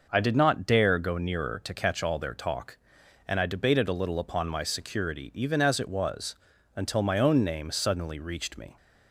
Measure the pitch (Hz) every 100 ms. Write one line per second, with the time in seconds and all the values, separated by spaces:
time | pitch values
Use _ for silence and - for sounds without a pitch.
0 | _ 101 113 117 151 - 90 113 104 90
1 | 87 87 90 87 69 57 - 95 95 -
2 | 85 78 71 58 - 64 - - _ _
3 | - _ - 98 92 92 123 139 95 90
4 | 92 85 85 92 82 80 76 - - 110
5 | 87 73 69 - 135 151 143 123 - 95
6 | 90 - - - _ _ _ - 95 110
7 | 101 95 139 147 95 80 76 - - 90
8 | 82 78 80 85 - - 50 - _ _
9 | _